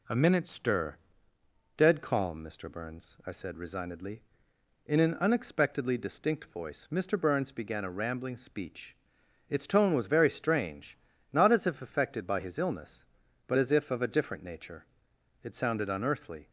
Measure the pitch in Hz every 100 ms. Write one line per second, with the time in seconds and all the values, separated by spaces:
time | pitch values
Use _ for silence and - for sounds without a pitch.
0 | - 113 165 185 175 - 120 95 78 -
1 | _ _ _ _ _ _ _ - 156 160
2 | - 117 92 80 80 - 78 85 82 80
3 | - - - 90 92 82 85 92 87 85
4 | 95 107 _ _ _ _ _ _ - 147
5 | 160 170 196 240 - - 143 - 127 123
6 | 98 - 156 156 - 87 80 - - 170
7 | - 196 156 139 131 - 107 107 95 90
8 | 113 127 127 120 - - 82 - - _
9 | _ _ _ _ _ 143 - 202 202 147
10 | 101 156 156 - - 160 90 73 - -
11 | _ _ _ 143 202 226 180 147 127 -
12 | 131 117 92 98 90 87 180 92 71 -
13 | _ _ _ _ - 127 123 147 - 120
14 | 120 151 - 85 87 82 - 80 _ _
15 | _ _ _ _ 120 - 123 110 101 98
16 | 123 147 - 80 -